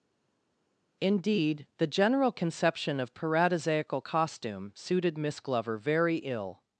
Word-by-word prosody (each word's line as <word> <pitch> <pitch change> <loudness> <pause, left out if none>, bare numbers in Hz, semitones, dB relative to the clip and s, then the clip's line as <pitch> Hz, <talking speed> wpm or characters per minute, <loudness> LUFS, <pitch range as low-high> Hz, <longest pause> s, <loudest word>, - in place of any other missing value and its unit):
Indeed, 175 -6 +1
the 165 - +2
general 225 - +4
conception 165 -4 0
of 125 -1 -4
paradisaical 160 -3 +1
costume 115 - -3
suited 180 -2 -1
Miss 150 -1 -4
Glover 115 -4 -2
very 165 +8 +2
ill. 100 -8 -7
160 Hz, 105 wpm, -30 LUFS, 135-175 Hz, -, general